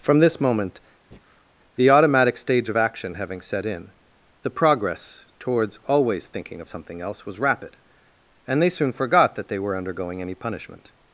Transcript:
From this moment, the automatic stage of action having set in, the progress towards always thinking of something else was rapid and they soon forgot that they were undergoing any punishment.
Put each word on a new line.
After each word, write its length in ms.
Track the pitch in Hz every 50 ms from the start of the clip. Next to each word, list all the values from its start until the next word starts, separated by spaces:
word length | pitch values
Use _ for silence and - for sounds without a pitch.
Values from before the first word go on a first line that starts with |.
From 160 | - - 147
this 240 | 151 160 165 160 -
moment, 400 | 143 131 117 107 101 92 - - _ _ _ _ _ _ - - _ _ _ _ _ _ _ _ _ _ _
the 140 | - 127 135
automatic 480 | 139 147 156 151 139 131 127 123 120 -
stage 320 | - - 131 123 113 110
of 80 | 104
action 400 | 113 113 110 - - - 92 85
having 260 | 92 101 87 92 90
set 240 | - - - 98 95
in, 240 | 110 98 85 90 - _ _ _ _ _ _ _ _ _ _ _
the 60 | -
progress 760 | - - 160 156 147 120 104 90 82 - - - - - - _ _ _
towards 400 | - 127 123 117 110 104 - - _ -
always 400 | 139 147 135 117 101 85 - -
thinking 320 | - 101 87 - 92 85
of 100 | 82
something 320 | - - 85 80 - 85 87
else 260 | 87 98 104 - -
was 140 | - 95 98
rapid 380 | 127 139 120 - - - - _ _ _ _ _ _ _ _ _ _ _ _ _ _
and 160 | - 131 147
they 80 | 170 180
soon 220 | 170 - 151 131
forgot 440 | 117 - 131 117 160 180 147 113 -
that 120 | - 98
they 120 | - 107 98
were 180 | 98 104 95
undergoing 440 | 95 92 95 90 90 90 87 90 92
any 120 | 92 90 92
punishment. 580 | _ - 117 104 80 - - 87 90 _ - _ _ _ _